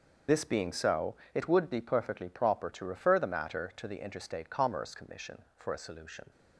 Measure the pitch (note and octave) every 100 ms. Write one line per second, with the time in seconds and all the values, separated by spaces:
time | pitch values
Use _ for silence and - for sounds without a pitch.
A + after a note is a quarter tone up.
0 | _ _ - D3+ - A2+ F2 - G#2+ D#2+
1 | F2 - - C3+ C#3+ F3+ D#3+ A#2+ A2+ B2
2 | - G#2 F2+ - A2+ G2 E2+ - F#2 F#2
3 | F3+ F#3 A#2+ F2 D2+ F2+ F2+ - G#2 G2+
4 | G2 G2 - E2+ E2 - C3 E2+ A1+ -
5 | - - - - _ _ - D2 - E2
6 | D#2 - - _ _